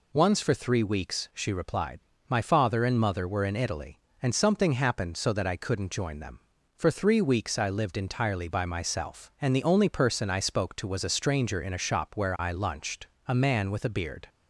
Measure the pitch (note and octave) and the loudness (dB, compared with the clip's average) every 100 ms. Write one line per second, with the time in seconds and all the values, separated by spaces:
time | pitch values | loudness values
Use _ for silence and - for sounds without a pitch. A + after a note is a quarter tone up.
0 | _ C#3+ F#3 G#3 - C#3 - A#2+ G#2 G#2 | _ 4 4 4 2 0 2 2 2 0
1 | E2+ - - - - F#2 E2+ G#2 D2 C2 | -2 -6 -8 -6 -4 -4 -2 -4 -4 -8
2 | _ _ _ A#2+ - D#3+ B2 A#2 B2 A#2+ | _ _ _ -2 4 4 4 2 2 4
3 | A2 G2 F2+ G2+ G2 G#2 A#2+ D#2 B1+ - | 2 0 -2 0 0 0 -2 -4 -8 -16
4 | _ _ B2+ - G#3 G#3 F#3 B2+ C3+ - | _ _ -2 2 2 4 2 2 0 0
5 | F2+ E2 - G#2 F#2 F2+ - A2 F#2+ - | -4 -2 -2 0 -2 -4 -2 -2 -2 -4
6 | F2 D2 C#2 B1 _ _ _ _ E3 - | -6 -8 -12 -16 _ _ _ _ 0 2
7 | G3 A3+ D#3 A#2+ - - G2+ G2 G#2 G#2 | 2 4 4 2 0 -2 -2 0 -2 -4
8 | F#2+ - A2+ F#2 E2+ F#2+ F2+ E2+ F2 - | -6 -2 -2 -2 -2 -2 -2 -4 -4 -4
9 | G2 - - _ C#3+ C3 D#3 F#3+ G#3 - | -6 -10 -20 _ 0 2 4 4 4 4
10 | B2 - G2+ F#2 - - F#2 - G2 F#2+ | 2 2 -2 0 0 -2 -4 -4 -6 -4
11 | F2+ - D3 C#3 A#2+ F#2 F#2+ F2+ - F#2 | -2 0 0 0 0 -2 -4 -4 -2 -2
12 | - - F#2+ F2 F2 F2 G2 D2 - - | -2 -2 -2 0 -2 -2 -4 -4 -10 -10
13 | - _ - B2 C#3 A#2 G2 G#2 B2+ G2+ | -14 _ -2 2 2 2 0 -2 -2 -4
14 | D2+ - - _ | -6 -8 -16 _